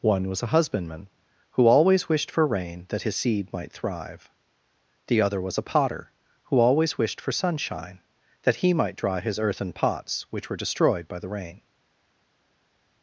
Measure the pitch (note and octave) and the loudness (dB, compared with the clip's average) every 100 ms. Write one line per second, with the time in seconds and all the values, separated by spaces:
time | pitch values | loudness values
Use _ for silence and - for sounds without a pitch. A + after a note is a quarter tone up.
0 | A2+ G2 F#2+ F#2+ A2 D#3 D#3+ G2+ E2+ D#2+ | 2 0 0 -4 2 2 2 -4 -6 -10
1 | F#2+ _ _ _ _ - A#2 B2+ F3+ F#3+ | -14 _ _ _ _ 4 6 8 6 2
2 | - D#3 - - D3+ G2+ F2 F2 F2 G#2 | 2 -2 0 0 0 0 -4 -10 -6 -4
3 | A2+ - B2 G#2+ F#2 F#2 D2+ - G#2 F2 | -2 -2 0 0 -2 -8 -8 -8 -6 -6
4 | D#2+ E2+ - _ _ _ _ _ _ _ | -10 -14 -18 _ _ _ _ _ _ _
5 | - A2 G2+ G2 F#2 G2+ - D#3 C#3 D#2 | 0 2 2 0 -2 -4 0 0 0 -4
6 | - _ _ _ _ C3 A#2 C#3+ D#3+ - | -12 _ _ _ _ 4 4 4 0 0
7 | A2 - - - F3+ D#3+ - F2 F2 F#2+ | -2 -2 -6 -2 -2 -2 -6 -8 -10 -16
8 | _ _ _ _ - - F3+ E3+ G2+ F2+ | _ _ _ _ 0 2 2 2 0 -2
9 | G#2 F#2 G#2 G2+ G#2+ - F#2+ - B2+ F2 | -2 0 -2 0 -2 -2 -6 -2 -2 -2
10 | - - - G#2+ - - G#2 - D#3 F#2 | -8 -10 -8 -10 -6 -6 -6 2 2 2
11 | E2 F2 F#2+ G#2 F2 F#2 _ _ _ _ | -4 -10 -6 -8 -8 -16 _ _ _ _
12 | _ _ _ _ _ _ _ _ _ _ | _ _ _ _ _ _ _ _ _ _